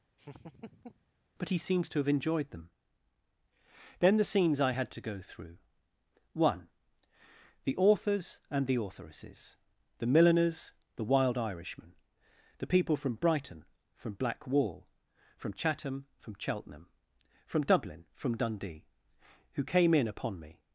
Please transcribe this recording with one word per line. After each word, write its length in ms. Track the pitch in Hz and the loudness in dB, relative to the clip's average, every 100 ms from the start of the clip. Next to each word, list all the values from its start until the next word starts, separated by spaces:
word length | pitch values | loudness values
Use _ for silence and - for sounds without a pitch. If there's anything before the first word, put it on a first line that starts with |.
| _ _ - 135 170 - 220 _ 233 _ _ _ _ _ | _ _ -20 -18 -20 -18 -20 _ -20 _ _ _ _ _
But 120 | 180 | -4
he 80 | 180 | -4
seems 300 | - 180 170 | -2 -2 0
to 100 | 151 | 0
have 80 | 139 | 2
enjoyed 440 | 143 160 160 139 | 2 2 -2 -4
them.' 180 | 85 80 _ _ _ _ _ _ _ _ _ _ - - - | -12 -16 _ _ _ _ _ _ _ _ _ _ -20 -20 2
Then 180 | 180 214 | 4 4
the 80 | |
scenes 340 | 208 202 170 143 | 2 2 4 4
I 120 | 131 | 2
had 200 | 127 127 | 0 -4
to 100 | - | -6
go 180 | 110 98 | -8 -8
through 380 | - - 85 85 _ _ _ _ _ _ _ | -10 -14 -16 -16 _ _ _ _ _ _ _
one 360 | 165 156 87 - _ _ _ _ _ - - - _ | 0 0 0 -12 _ _ _ _ _ -20 -20 -20 _
The 120 | - 156 | -6 2
authors 640 | 190 208 - 202 - - _ | 4 4 0 -4 -6 -16 _
and 160 | 139 131 | -4 0
the 120 | 127 | 0
authoresses, 760 | 101 - 82 - - - - _ _ _ _ _ | -2 -10 -16 -16 -18 -18 -20 _ _ _ _ _
the 60 | 120 | 2
Milliners, 680 | 147 170 170 170 160 - _ _ - | 6 6 6 2 -2 -16 _ _ -8
the 80 | |
wild 340 | 110 135 131 120 | 0 2 2 0
Irishmen, 580 | 113 87 85 - 87 - _ _ _ _ _ _ | -4 -6 -10 -14 -18 -20 _ _ _ _ _ _
the 80 | 139 | 2
people 320 | 185 170 143 | 2 2 0
from 160 | 131 | 0
Brighton, 500 | 113 170 156 - 80 - _ _ | 0 2 0 -4 -16 -18 _ _
from 200 | _ 117 | _ -10
Black 320 | 101 123 - 135 | -4 -4 -4 0
wall, 400 | 143 110 85 - _ _ _ _ _ | 2 2 -4 -18 _ _ _ _ _
from 160 | 113 | -8
Chatham, 540 | - 160 151 139 135 139 _ | -2 -4 -2 -6 -8 -10 _
from 180 | - 101 | -16 -8
Cheltenham, 520 | - 107 - 76 85 _ _ _ _ _ _ | -6 -6 -8 -16 -18 _ _ _ _ _ _
from 180 | 156 | -2
Dublin, 400 | - 185 98 78 - | 2 2 2 -12 -16
from 240 | _ 131 117 | _ -4 0
Dundee, 500 | 120 107 98 78 _ _ _ _ - _ _ | -2 -2 -6 -10 _ _ _ _ -20 _ _
who 100 | - | -6
came 300 | 139 180 170 | 0 4 6
in 140 | 160 117 | 4 2
upon 300 | - 117 92 | -2 -6 -6
me 220 | 78 - _ | -12 -18 _